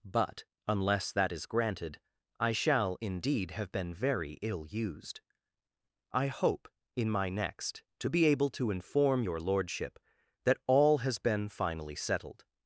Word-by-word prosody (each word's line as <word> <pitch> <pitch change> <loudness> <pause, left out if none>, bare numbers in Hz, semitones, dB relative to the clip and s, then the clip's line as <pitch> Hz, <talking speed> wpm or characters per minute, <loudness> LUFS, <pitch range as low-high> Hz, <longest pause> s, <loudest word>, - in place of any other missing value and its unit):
But, 95 - -1 0.2
unless 100 -1 +1
that 95 -1 +2
is 85 -3 -5
granted, 105 -9 -2 0.4
I 115 0 +3
shall, 115 - +3
indeed, 105 +1 -1
have 105 -4 -5
been 90 -2 -3
very 85 - -1
ill 105 -7 -4
used! 100 0 -6 0.9
I 130 +2 +2
hope, 135 - 0 0.3
in 115 -3 0
my 95 -3 +1
next, 100 +2 -4 0.2
to - - -1
be 170 -1 +5
able 145 -2 +5
to 120 -3 -1
inform 130 +7 +2
your 85 -7 -2
Lordship 95 0 -2 0.5
that - - +5
all 145 +3 +7
has 125 -2 -1
been 105 -3 0
finally 80 -6 -4
settled. - - -3
105 Hz, 145 wpm, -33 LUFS, 90-125 Hz, 0.9 s, all